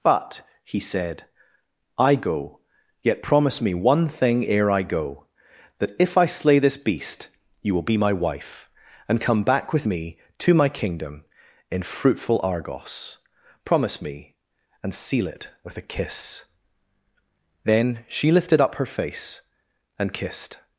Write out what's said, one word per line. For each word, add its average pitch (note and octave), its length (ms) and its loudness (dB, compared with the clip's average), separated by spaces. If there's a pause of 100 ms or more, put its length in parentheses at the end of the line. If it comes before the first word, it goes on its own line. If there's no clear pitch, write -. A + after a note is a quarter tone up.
But - 380 0 (220)
he - 160 -6
said: F2 460 0 (720)
"I C3+ 180 6
go; D#2+ 440 -4 (420)
yet A2 200 0
promise D3 400 2
me G#2 120 -2
one C3 340 2
thing B2 380 0
ere G#2 260 0
I G2 120 0
go: D#2 440 -6 (500)
that - 220 -4
if F3 180 2
I F3+ 80 6
slay D3 320 4
this C3+ 200 2
beast - 500 -2 (340)
you G2+ 140 -2
will E2+ 80 0
be A2 140 0
my G#2 140 2
wife, E2+ 580 -6 (380)
and A2+ 140 0
come A2 220 0
back B2+ 300 0
with C#3+ 160 -2
me E2+ 340 -4 (200)
to - 140 4
my D#3 160 4
kingdom D#2+ 560 -6 (460)
in F2+ 100 -2
fruitful - 640 0
Argos. - 760 -6 (460)
Promise C#3 360 0
me, D2 340 -12 (480)
and F#2+ 100 -2
seal A2+ 340 2
it - 220 -10 (140)
with - 160 -14
a G#2+ 40 -10
kiss." - 640 -2 (1160)
Then A2+ 460 0
she - 220 0
lifted E3 300 4
up C3 140 2
her C3+ 100 -4
face, - 560 -4 (560)
and G2 160 -2
kissed - 460 -4 (200)